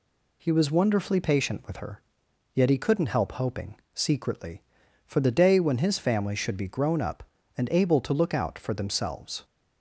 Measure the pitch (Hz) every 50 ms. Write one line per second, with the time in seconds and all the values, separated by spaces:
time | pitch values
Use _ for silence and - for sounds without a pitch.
0 | _ _ _ _ _ _ _ _ _ 165 160 160 156 139 156 170 190 214 208 196
1 | - - 190 185 - - 147 139 131 - 107 - - - - - - - 104 -
2 | _ _ _ _ _ _ _ _ _ _ _ 131 127 123 139 127 - - 220 208
3 | 165 113 - 123 98 - - - 127 127 - - 90 92 101 _ _ _ _ -
4 | - - 151 123 - 123 - - - 85 82 - _ _ _ _ _ _ _ _
5 | _ _ - 156 135 127 113 165 175 190 190 190 175 151 131 117 151 202 202 -
6 | - 131 113 104 101 101 104 104 - - 101 92 101 92 - 127 139 151 165 160
7 | 113 82 80 _ - _ _ _ _ _ _ - 127 - - 175 196 170 165 135
8 | - - 139 147 170 170 - 135 90 67 - - - - 135 107 98 98 - -
9 | 113 87 71 - - - - - - _ _ _ _ _ _ _